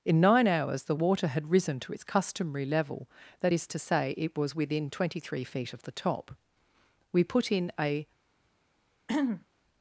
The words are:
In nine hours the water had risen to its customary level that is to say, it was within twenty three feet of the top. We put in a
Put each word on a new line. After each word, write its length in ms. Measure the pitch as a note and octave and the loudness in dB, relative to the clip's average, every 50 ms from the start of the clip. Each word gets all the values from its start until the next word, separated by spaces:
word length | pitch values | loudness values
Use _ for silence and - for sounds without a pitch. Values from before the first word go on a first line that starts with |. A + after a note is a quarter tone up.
| _ | _
In 160 | - E3 D#3+ | 4 4 6
nine 280 | F3 G3 A3+ B3+ A#3+ | 8 8 6 6 6
hours 360 | G3+ F3 D#3+ C#3 C3+ C3+ C3+ - | 4 4 2 0 0 -2 -4 -2
the 120 | - D#3 | -2 0
water 340 | D3+ E3 F3+ G3 - - | 2 2 2 2 2 0
had 240 | D3+ B2 D#3 D3+ D3+ | -2 -2 -2 0 4
risen 280 | F3 F#3+ F3 - C#3 B2 | 2 4 4 2 -4 -6
to 120 | - - - | -6 -8 -10
its 120 | - - | -10 -10
customary 600 | - - G3+ F3+ - - - F#3 D#3 C#3 C#3 C#3 | 0 0 0 0 0 -6 -6 -6 -4 -4 -4 -4
level 440 | C3+ D3+ D#3 D3+ C#3+ B2+ - B2 _ _ - - - - _ | 0 0 0 0 0 -6 -10 -12 _ _ -20 -20 -20 -10 _
that 120 | - F3+ | 0 0
is 140 | F3 E3 - | 0 0 -2
to 100 | - - | -6 -10
say, 360 | E3+ - - F3+ D3+ C3+ C3+ - | -10 -2 0 0 0 0 0 -2
it 220 | - E3 D#3+ _ | -4 -4 -4 _
was 160 | D3+ D3 C#3 C3+ | -2 -2 -2 0
within 380 | D#3+ D3+ C#3+ D3+ D3+ D3+ C#3 | -2 -2 -2 -2 -4 -4 -4
twenty 260 | - - F#3 E3 - | -2 -2 -2 -2 -2
three 260 | E3+ - - D3+ C3+ B2+ | -8 -8 -6 -6 -6 -8
feet 300 | - - C3+ B2 - | -6 -6 -6 -6 -6
of 120 | - A2+ - | -10 -14 -14
the 80 | - | -12
top. 440 | - - - F#3 C3+ - - - - _ _ _ _ _ _ _ _ _ _ _ _ _ _ _ | -14 -4 -2 -2 -2 -2 -8 -14 -20 _ _ _ _ _ _ _ _ _ _ _ _ _ _ _
We 120 | - F3 E3+ | 2 2 2
put 260 | - - B3 A#3 - | 4 2 0 2 2
in 220 | G#3 F#3 F3 F3 - - | -2 -2 -2 -4 -4 -4
a 260 | D#3 D3 D3 D3 D3+ _ _ _ _ _ _ _ _ _ _ _ _ _ _ _ _ _ _ _ _ - - D4+ C#4+ A#3+ G3+ E3+ _ _ _ _ _ _ _ _ | -2 -2 -2 -4 -6 _ _ _ _ _ _ _ _ _ _ _ _ _ _ _ _ _ _ _ _ -4 -2 0 0 0 -2 -6 _ _ _ _ _ _ _ _